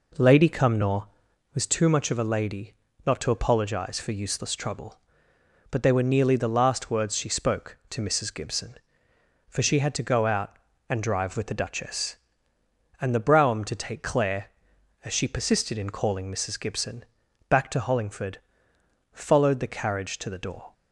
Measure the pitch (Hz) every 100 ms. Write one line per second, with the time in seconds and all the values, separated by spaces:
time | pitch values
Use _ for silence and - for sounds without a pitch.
0 | _ - 127 147 160 - 127 110 101 101
1 | - _ _ _ _ 139 - - 165 151
2 | - 120 110 110 104 98 98 _ _ _
3 | - 127 - 113 - 117 104 104 90 -
4 | - 101 101 - - - - 104 - -
5 | _ _ _ _ _ _ _ 135 135 127
6 | 127 135 131 127 120 117 127 120 - 113
7 | 107 - 107 - 131 101 - - _ -
8 | 104 - 107 - - - - - _ _
9 | _ _ _ _ _ - 123 151 143 -
10 | 123 120 110 101 104 _ _ _ _ 120
11 | 110 95 95 - 101 107 90 - - -
12 | - - _ _ _ _ _ _ _ _
13 | 131 120 107 156 139 110 104 113 - 117
14 | - 131 101 98 - _ _ _ _ _
15 | 113 - 131 127 - - - 110 101 -
16 | 110 95 95 92 - - 107 - 113 120
17 | - _ _ _ _ 135 - - 117 127
18 | 104 - 98 - _ _ _ _ _ _
19 | _ - - 147 143 131 123 - 113 98
20 | 95 - 110 90 95 85 - _ _